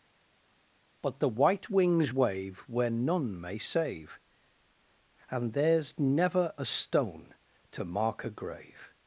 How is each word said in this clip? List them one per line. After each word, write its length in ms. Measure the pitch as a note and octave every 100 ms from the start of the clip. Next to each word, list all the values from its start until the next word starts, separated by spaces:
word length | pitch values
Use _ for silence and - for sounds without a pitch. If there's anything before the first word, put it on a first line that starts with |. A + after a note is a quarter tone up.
| _ _ _ _ _ _ _ _ _ _
But 180 | C#3+ -
the 100 | C#3
white 400 | G#2+ D3 G3 -
wings 440 | F#3+ F3+ E3+ C#3
wave 480 | C3 A#2 G2 F#2+ F#2
Where 280 | - A#2 A#2+
none 500 | A2+ C3 F3+ B2 F2+
may 180 | F2 G#2
save, 640 | - E3 D#3 E2+ D#2+ - _ _ _ _ _ _ _ _ _ _ -
And 240 | B2+ A#2+
there's 440 | C3 D#3 E3 C#3+ -
never 540 | C#3 C#3+ F3+ F#3 F3 -
a 80 |
stone 680 | C3+ - - D#3 A2+ D#2+ - - _ _ _
to 140 | -
mark 380 | F2 F#2 A2 -
a 60 | A#2
grave. 640 | A2 F2+ D#2 D2+ - - _